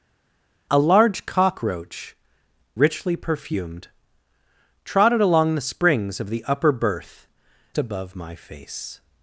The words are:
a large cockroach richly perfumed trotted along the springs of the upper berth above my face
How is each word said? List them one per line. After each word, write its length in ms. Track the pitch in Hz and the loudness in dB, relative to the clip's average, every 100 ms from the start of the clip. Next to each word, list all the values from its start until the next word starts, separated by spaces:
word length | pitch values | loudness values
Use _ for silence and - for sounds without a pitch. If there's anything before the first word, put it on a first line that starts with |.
| _ _ _ _ _ _ _ | _ _ _ _ _ _ _
a 80 | 143 | 2
large 460 | 151 196 226 - | 6 6 4 0
cockroach 880 | - - 190 - 110 87 85 - - _ _ _ _ _ _ 107 | -4 2 2 0 -4 -4 -8 -14 -16 _ _ _ _ _ _ 0
richly 400 | 151 - 185 170 | 0 0 -6 -6
perfumed 720 | - 147 - 101 87 85 - _ _ _ _ _ _ _ _ _ | -4 -6 -4 -6 -6 -12 -16 _ _ _ _ _ _ _ _ _
trotted 380 | - 196 220 240 | -4 2 4 4
along 320 | 202 165 160 | 4 4 2
the 60 | 156 | 0
springs 600 | 131 - 175 131 101 92 | -4 0 2 2 -2 -6
of 80 | 101 | -6
the 160 | 113 - | -6 -4
upper 240 | 139 156 | 2 2
berth 560 | 131 110 85 - - _ _ _ _ _ - | 2 -2 -2 -10 -20 _ _ _ _ _ -6
above 380 | 120 101 95 | -4 -6 -8
my 220 | 92 82 85 | -10 -12 -14
face 640 | - 73 69 - - - _ _ | -16 -18 -16 -16 -16 -18 _ _